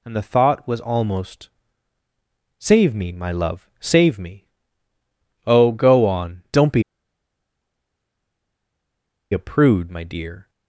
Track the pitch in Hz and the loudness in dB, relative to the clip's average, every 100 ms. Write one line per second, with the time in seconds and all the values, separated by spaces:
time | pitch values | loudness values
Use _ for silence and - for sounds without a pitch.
0 | 120 110 - 127 135 143 - 117 120 117 | -8 -8 -2 0 2 0 -6 -8 -4 -2
1 | 107 95 95 - - _ _ _ _ _ | -2 -4 -8 -16 -20 _ _ _ _ _
2 | _ _ _ _ _ _ - 214 185 107 | _ _ _ _ _ _ 2 4 4 -2
3 | 87 87 90 87 82 87 _ _ - 165 | -8 -8 -6 -4 -4 -6 _ _ 0 2
4 | 170 101 87 95 _ _ _ _ _ _ | 2 -2 -14 -18 _ _ _ _ _ _
5 | _ _ _ _ - 120 120 113 127 131 | _ _ _ _ 0 4 4 2 4 4
6 | 107 92 87 87 _ 143 147 127 - _ | 2 -2 -8 -12 _ 0 2 0 -2 _
7 | _ _ _ _ _ _ _ _ _ _ | _ _ _ _ _ _ _ _ _ _
8 | _ _ _ _ _ _ _ _ _ _ | _ _ _ _ _ _ _ _ _ _
9 | _ _ _ 92 - - 143 98 85 87 | _ _ _ -8 -4 2 4 2 -2 -12
10 | 82 85 82 92 _ _ | -12 -12 -12 -16 _ _